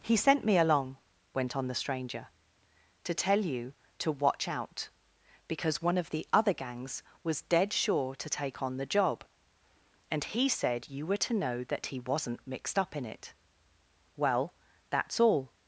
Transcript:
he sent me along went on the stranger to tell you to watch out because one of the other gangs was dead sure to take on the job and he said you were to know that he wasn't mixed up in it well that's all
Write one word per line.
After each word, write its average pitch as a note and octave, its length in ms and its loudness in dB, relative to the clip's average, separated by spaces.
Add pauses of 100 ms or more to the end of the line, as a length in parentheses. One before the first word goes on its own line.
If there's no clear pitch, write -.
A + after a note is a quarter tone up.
he A3+ 160 4
sent - 260 4
me G3+ 140 4
along C#3+ 400 4 (360)
went B2+ 220 -2
on C3 120 0
the B2+ 80 -4
stranger B2+ 520 -6 (760)
to F3 100 -2
tell G3+ 320 2
you B2+ 280 -4 (260)
to E3 120 0
watch C#3 360 0
out C#3 420 -6 (580)
because D#3+ 340 -2
one F3 160 2
of E3+ 120 -2
the - 240 -4
other G#3+ 200 4
gangs B2 500 -8 (200)
was D#3+ 200 -2
dead F3+ 280 2
sure C3+ 440 0
to - 140 -10
take C#3 320 -4
on C3 160 -2
the C3+ 80 -4
job D#3+ 380 2 (840)
and D3+ 140 -2
he B3+ 260 -2
said B2 400 -2
you C#3 160 -8
were F#3+ 120 0
to - 160 -2
know B2+ 300 0
that - 240 -6
he C3 140 -6
wasn't B2 480 -4
mixed - 320 -4
up - 160 -2
in C3+ 100 -4
it - 280 -12 (840)
well C#3 360 2 (360)
that's - 300 0
all F3 320 4 (160)